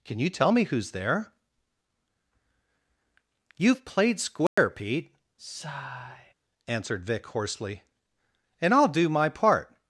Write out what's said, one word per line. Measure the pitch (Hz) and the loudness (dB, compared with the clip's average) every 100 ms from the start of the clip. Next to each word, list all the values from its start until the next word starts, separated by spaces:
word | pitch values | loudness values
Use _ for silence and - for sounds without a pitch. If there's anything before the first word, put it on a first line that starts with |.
Can | - 110 | -8 -4
you | 160 | -4
tell | - 147 | 2 2
me | 240 | 4
who's | 208 127 101 | 2 -2 -4
there?" | 95 98 175 220 _ _ _ _ _ _ _ _ _ _ _ _ _ _ _ _ _ _ _ _ _ _ | -6 -2 -2 -4 _ _ _ _ _ _ _ _ _ _ _ _ _ _ _ _ _ _ _ _ _ _
"You've | - 208 262 | 0 2 2
played | - - 226 202 | 0 0 2 0
square, | - - 160 - 110 | -6 -2 0 2 0
Pete," | - 104 143 - _ _ _ - - 156 139 135 127 127 - - _ _ _ - | -2 -4 -4 -6 _ _ _ -18 -14 -12 -12 -14 -14 -16 -20 -20 _ _ _ -6
answered | 117 - 104 | -6 -4 -6
Vic | 90 110 - | -4 -6 -4
hoarsely, | 117 104 - 104 104 _ _ _ _ _ _ _ _ | -6 -6 -6 -10 -10 _ _ _ _ _ _ _ _
"and | 170 | 2
I'll | 262 233 | 4 4
do | 151 170 | 2 2
my | 156 156 | 2 0
part. | - 220 117 - _ | 2 4 4 -2 _